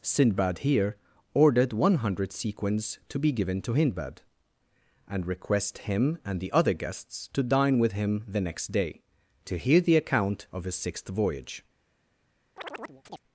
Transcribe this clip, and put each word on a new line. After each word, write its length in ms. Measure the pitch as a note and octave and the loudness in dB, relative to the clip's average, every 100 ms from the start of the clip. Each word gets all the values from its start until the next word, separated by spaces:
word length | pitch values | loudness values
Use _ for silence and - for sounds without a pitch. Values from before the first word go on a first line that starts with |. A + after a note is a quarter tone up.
Sindbad 580 | - - B2+ G2 F#2 F2+ | -2 2 4 4 0 0
here 380 | C3+ C3 G2+ - _ _ _ | 0 2 0 -4 _ _ _
ordered 400 | C#3+ D3+ B2 B2 | 4 6 6 2
one 220 | G#2+ F3 | 2 2
hundred 360 | E3+ A2 F#2 F#2+ | 2 0 -2 -4
sequins 680 | - G#2+ - G2+ G#2+ - - _ | -4 -6 -2 -2 -2 -4 -12 _
to 100 | C#3 | 0
be 120 | D3+ | 0
given 300 | A#2+ F#2 F#2+ | 0 -2 -2
to 120 | G#2+ | 0
Hindbad, 440 | A#2+ D#3 F2 C#2 - _ _ _ _ _ _ _ _ - | 2 2 0 -8 -12 _ _ _ _ _ _ _ _ -8
and 180 | G2 | -6
request 540 | E2+ F2+ - G2+ - - | -4 -6 0 0 0 -8
him 380 | - G2+ C#3 E3+ | -2 0 0 -2
and 140 | G2 F#2+ | -4 -4
the 120 | F2+ | 0
other 220 | D#3 C#3 | 2 2
guests 560 | F2 D2+ - - - - | 0 -4 -8 -14 -16 -6
to 100 | - | -4
dine 360 | B2 C3+ C#3 B2+ | 0 2 4 4
with 120 | A#2 | 2
him 320 | G2 G#2 G#2 A2 | 2 0 -2 -2
the 140 | G2+ | -2
next 300 | F2+ E2 - | -2 -4 -4
day, 300 | G2+ E2+ - _ _ _ _ | -2 -2 -6 _ _ _ _
to 120 | - F2 | -6 -4
hear 220 | B2 E3 | 4 4
the 140 | F3 | 6
account 520 | D#3+ - B2+ G2 G#2 - | 2 4 2 2 -2 -6
of 120 | F#2 | -8
his 120 | F2+ - | -6 -6
sixth 320 | F2+ - - | -6 -8 -6
voyage. 560 | G2 G2+ C#2 B1+ - _ _ _ _ _ _ _ _ _ - E4+ C4 - C3+ - F3+ _ | 0 0 -2 -10 -16 _ _ _ _ _ _ _ _ _ -16 -14 -12 -14 -16 -16 -18 _